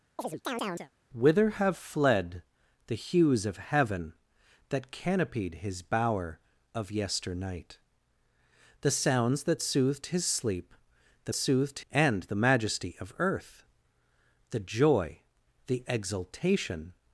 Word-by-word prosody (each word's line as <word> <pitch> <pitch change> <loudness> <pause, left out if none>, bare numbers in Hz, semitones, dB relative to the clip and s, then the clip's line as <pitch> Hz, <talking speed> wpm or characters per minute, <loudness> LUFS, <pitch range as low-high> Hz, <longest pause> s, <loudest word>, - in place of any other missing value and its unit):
Whither 160 - +6
have 195 -4 +1
fled 95 - +1 0.4
The - - -4
hues 145 - +3
of 100 -3 -4
heaven 100 - 0 0.6
that 135 -1 -4
canopied 130 - -2
his 95 0 -7
bower 100 -5 -1 0.3
Of 110 -2 -6
yesternight? 95 -3 -4 1.0
The 145 - +2
sounds 135 -1 +2
that 165 -1 0
soothed 140 0 +1
his 175 +2 -1
sleep, 90 -7 -1 0.5
The - - -4
soothed 140 +1 +1
and 135 - +4
the 110 - -7
majesty 105 -6 +2
of - - -11
Earth, - - -2 0.9
The - - -2
joy, 105 - +2 0.5
the 125 -1 -2
exultation 100 - -2
115 Hz, 105 wpm, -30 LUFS, 95-145 Hz, 1.0 s, Whither